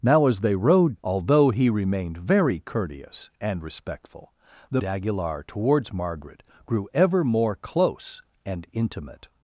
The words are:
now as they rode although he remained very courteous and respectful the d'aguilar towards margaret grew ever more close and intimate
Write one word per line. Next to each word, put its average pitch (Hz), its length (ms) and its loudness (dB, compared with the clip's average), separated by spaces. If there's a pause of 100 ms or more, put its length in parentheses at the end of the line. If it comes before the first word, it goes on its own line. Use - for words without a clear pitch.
now 143 220 4
as 120 140 2
they 101 160 2
rode 147 480 4
although 113 480 4
he 120 180 2
remained 95 500 -2
very 120 400 2
courteous - 720 -8 (100)
and 98 220 -4
respectful - 720 -12 (380)
the 131 100 0
d'aguilar 95 680 -4
towards 120 500 -2
margaret 85 500 -8 (220)
grew 101 280 -2
ever 175 300 2
more 113 320 2
close - 680 -4 (220)
and 90 300 -8
intimate 107 540 -6 (200)